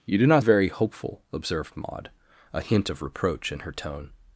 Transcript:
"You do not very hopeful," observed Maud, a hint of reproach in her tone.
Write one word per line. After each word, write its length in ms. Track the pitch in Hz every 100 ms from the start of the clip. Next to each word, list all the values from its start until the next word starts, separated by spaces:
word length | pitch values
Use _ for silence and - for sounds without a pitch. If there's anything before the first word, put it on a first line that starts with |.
"You 120 | - 101
do 80 |
not 180 | 131 156
very 300 | 113 104 95
hopeful," 540 | - 110 - - - _
observed 420 | 80 - 80 73
Maud, 360 | - - - - _ _ _ _
a 80 | 76
hint 300 | - 107 98
of 120 | 73
reproach 520 | 69 - 92 73 -
in 60 | 71
her 120 | -
tone. 380 | - 78 73 71 - -